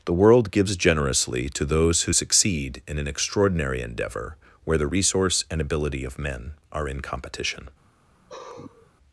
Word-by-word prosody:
The - - -2
world 110 +4 +6
gives 100 +1 +1
generously 70 -7 +1
to 70 - -4
those 80 +3 +2
who - - -2
succeed 75 - +3
in 75 - -8
an 70 - -6
extraordinary 75 -6 -1
endeavor - - -8 0.3
where 80 +1 0
the 75 -2 -2
resource 95 +2 +2
and 80 -3 -5
ability 75 -3 -4
of 65 +3 -12
men 70 -1 -8 0.2
are 75 -1 -5
in 65 0 -9
competition. - - -7
75 Hz, 145 wpm, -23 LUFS, 70-90 Hz, 0.3 s, world